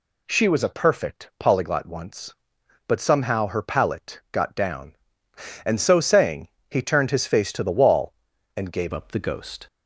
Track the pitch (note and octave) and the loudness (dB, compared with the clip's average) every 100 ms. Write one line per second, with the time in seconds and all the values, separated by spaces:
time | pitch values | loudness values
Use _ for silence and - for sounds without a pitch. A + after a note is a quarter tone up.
0 | _ _ - - G#3+ D3 G#2+ - E3 - | _ _ -6 0 2 2 0 2 2 2
1 | D2+ _ - _ B2 F#2+ E2+ D#2 - E2 | -8 _ -20 _ 2 2 2 -4 -4 -12
2 | E2+ - - _ _ _ _ _ - A2+ | -12 -14 -18 _ _ _ _ _ -4 -2
3 | - C#3+ B2+ A#2 G#2 G#2 - C#3 G2+ D2+ | 2 2 2 -2 0 -2 -2 0 0 -2
4 | - - _ G2+ D#2+ - F#2+ C#2 C#2 _ | -12 -20 _ -4 -2 -2 -4 -4 -14 _
5 | _ _ _ - - - - A2 - F3 | _ _ _ -20 -18 -8 -4 -2 4 4
6 | - - G2+ D2 E2+ _ _ C#3 - D3 | 6 4 4 -2 -12 _ _ -6 0 0
7 | C3+ C3+ - A2+ G2+ - F#2+ F2+ C3 D#2 | 2 -2 2 0 0 -4 -4 4 4 4
8 | - _ _ _ _ - F#2+ F2+ E2+ D#2+ | 0 _ _ _ _ -8 -6 -4 -4 -6
9 | - A2 E2+ C2 - - - _ | -6 -6 -4 -6 -10 -16 -18 _